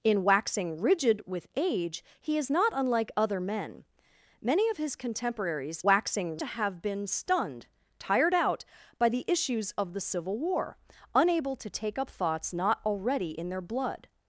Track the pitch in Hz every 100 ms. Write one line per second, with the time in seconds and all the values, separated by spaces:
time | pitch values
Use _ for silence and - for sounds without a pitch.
0 | 220 208 190 196 - - 175 160 226 349
1 | 262 202 - 180 - - 359 220 170 160
2 | - - - 302 277 302 415 269 262 233
3 | 226 - 214 196 180 214 139 73 - _
4 | _ _ _ _ 226 339 453 392 302 -
5 | 247 220 240 240 185 156 139 160 202 196
6 | - 214 175 160 262 226 202 180 208 202
7 | 202 - - 370 185 123 - _ _ _
8 | - 208 330 359 247 165 - - - _
9 | 233 247 - 339 - 233 202 - 185 185
10 | - 180 165 214 330 339 107 - _ -
11 | - 247 349 339 269 269 208 - 214 208
12 | 269 - 175 160 - 175 190 - 214 202
13 | 202 269 170 151 175 185 175 240 254 -
14 | - _